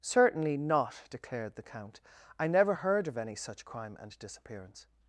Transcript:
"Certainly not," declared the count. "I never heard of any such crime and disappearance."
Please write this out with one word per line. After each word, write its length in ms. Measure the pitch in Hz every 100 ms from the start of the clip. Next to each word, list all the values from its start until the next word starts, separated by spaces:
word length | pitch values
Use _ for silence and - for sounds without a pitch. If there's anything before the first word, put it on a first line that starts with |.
"Certainly 560 | - 247 247 160 156 143
not," 460 | 151 151 117 - -
declared 460 | 127 - 120 107
the 80 | -
count. 380 | - 113 104 - _ - - -
"I 80 | 160
never 260 | 180 202
heard 340 | 185 185 202 165
of 120 | 117
any 180 | 113 107
such 300 | - 104 -
crime 320 | 117 110 101
and 180 | 107 -
disappearance." 680 | 104 - - 104 92 - - _